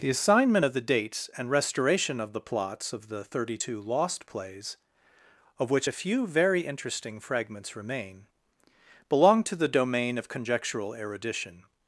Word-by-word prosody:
The 135 Hz, -, -1 dB
assignment 205 Hz, -, +6 dB
of 135 Hz, -2 st, +2 dB
the 130 Hz, -, 0 dB
dates 110 Hz, -2 st, -1 dB
and 125 Hz, 0 st, -6 dB
restoration 145 Hz, 0 st, +2 dB
of 105 Hz, -1 st, -7 dB
the 110 Hz, -, -5 dB
plots 95 Hz, +2 st, -5 dB
of 110 Hz, -2 st, -10 dB
the 105 Hz, -2 st, -8 dB
thirty 115 Hz, +2 st, -5 dB
two 115 Hz, -1 st, -5 dB
lost 125 Hz, -, -2 dB
plays, 95 Hz, +2 st, -9 dB, 0.8 s
of 130 Hz, -1 st, -2 dB
which 135 Hz, -1 st, +3 dB
a -, -, 0 dB
few 235 Hz, +7 st, -1 dB
very 175 Hz, +2 st, +3 dB
interesting 120 Hz, -7 st, -7 dB
fragments 110 Hz, -4 st, -5 dB
remain, 105 Hz, -4 st, -8 dB, 0.8 s
belong 190 Hz, +10 st, +7 dB
to 205 Hz, -, -3 dB
the 160 Hz, -5 st, +1 dB
domain 120 Hz, -2 st, +1 dB
of 115 Hz, -, -6 dB
conjectural 115 Hz, -3 st, -3 dB
erudition. 105 Hz, -4 st, -6 dB
120 Hz, 155 wpm, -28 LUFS, 110-145 Hz, 0.8 s, belong